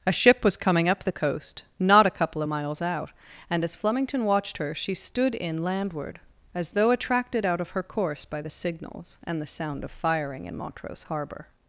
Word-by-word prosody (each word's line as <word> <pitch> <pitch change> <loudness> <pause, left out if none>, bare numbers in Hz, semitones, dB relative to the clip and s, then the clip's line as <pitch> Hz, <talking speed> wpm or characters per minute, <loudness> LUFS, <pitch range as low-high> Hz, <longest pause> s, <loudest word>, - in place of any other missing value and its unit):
A 185 - +4
ship 245 +6 +7
was 205 -4 +5
coming 180 -3 +3
up 190 - +1
the 190 - 0
coast 150 -3 -3 0.2
not 200 +2 +9
a - - 0
couple 165 -2 -2
of 150 - -2
miles 150 +1 -4
out, 175 +1 -3 0.4
and 170 -1 0
as 170 0 -2
Flemington 255 +3 0
watched 200 0 +1
her 150 0 -4
she 190 - -1
stood 250 +7 0
in 165 -6 -4
landward, 185 -4 -4 0.3
as 175 -2 -4
though 215 +3 +4
attracted 245 -2 +1
out 175 -1 +1
of 175 - -6
her 190 - -3
course 180 -6 -3
by 150 0 -7
the 155 +1 -9
signals 170 +1 -6
and 165 -2 -4
the 150 - -7
sound 150 0 -5
of - - -10
firing 150 - -2
in 85 - -9
Montrose - - -9
harbour. - - -7
175 Hz, 205 wpm, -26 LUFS, 155-200 Hz, 0.4 s, not